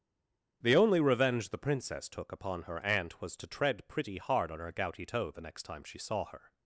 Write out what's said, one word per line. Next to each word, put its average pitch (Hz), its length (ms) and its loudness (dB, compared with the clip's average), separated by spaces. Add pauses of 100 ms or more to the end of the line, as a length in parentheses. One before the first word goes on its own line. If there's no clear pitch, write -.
(640)
The 120 120 8
only 196 240 8
revenge 127 500 4
the - 80 -6
princess 123 500 -2
took - 240 -10
upon 90 320 -6
her 82 220 -6
aunt 98 340 0
was 90 160 -8
to - 120 -14
tread 131 400 -2
pretty 104 300 -6
hard 98 340 0
on 80 80 -8
her 85 120 -8
gouty 90 340 -4
toe 101 260 -4
the 82 100 -12
next 80 220 -14
time 76 180 -10
she - 160 -16
saw 101 280 -4
her. - 260 -18 (140)